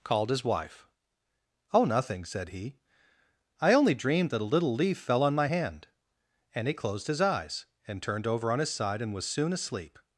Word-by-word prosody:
called 105 +2 +1
his 135 -1 0
wife. - - -3 0.9
"Oh, - - +7
nothing," 90 - -1
said 90 +1 -7
he; 100 +9 -10 0.8
"I - - +6
only 275 - +7
dreamed 150 +6 +1
that 115 - -1
a - - -2
little 160 +3 +2
leaf 175 +8 +1
fell 125 +1 +1
on 145 0 +4
my 150 0 +3
hand;" 145 - -2 0.7
and - - -3
he - - +1
closed 100 0 -5
his 155 +3 -2
eyes, 195 0 0 0.2
and 100 -3 -9
turned 110 0 -3
over 115 0 0
on - - +1
his 155 0 0
side 105 -5 -2
and 110 -3 -4
was 95 -2 -5
soon 150 +4 0
asleep. 120 - -6
120 Hz, 195 wpm, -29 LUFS, 105-155 Hz, 0.9 s, Oh